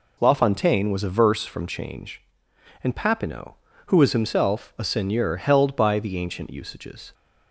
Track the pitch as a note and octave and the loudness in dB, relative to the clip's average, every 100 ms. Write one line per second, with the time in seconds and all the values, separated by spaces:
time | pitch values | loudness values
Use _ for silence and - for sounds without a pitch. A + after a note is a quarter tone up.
0 | _ _ A#2+ C#3+ A2 G2+ F3+ G#2+ G#2 G2 | _ _ 2 4 2 2 2 2 0 -2
1 | G2 F#2+ A2 A2+ - - F2 - D2+ C#2+ | -2 4 4 2 -6 -8 -8 -8 -10 -12
2 | - - _ _ _ _ - - B2+ - | -14 -18 _ _ _ _ -20 -6 -6 -2
3 | G#3+ A3 E2+ A#1+ - - _ _ - F3+ | -4 -2 -4 -8 -14 -20 _ _ 2 6
4 | C3+ A#2+ A2 A#2 A2 G#2+ - - G#2+ A2+ | 6 4 0 0 0 -2 -6 -10 -4 -2
5 | F#2+ A2+ G2 E2+ - C#3+ C#3 - G#2+ G#2+ | -2 0 -2 -2 2 4 4 2 0 0
6 | G2+ F2+ F2 - E2+ C#2 - - - - | -2 -4 -6 -8 -10 -10 -14 -16 -16 -16
7 | - _ _ _ _ | -20 _ _ _ _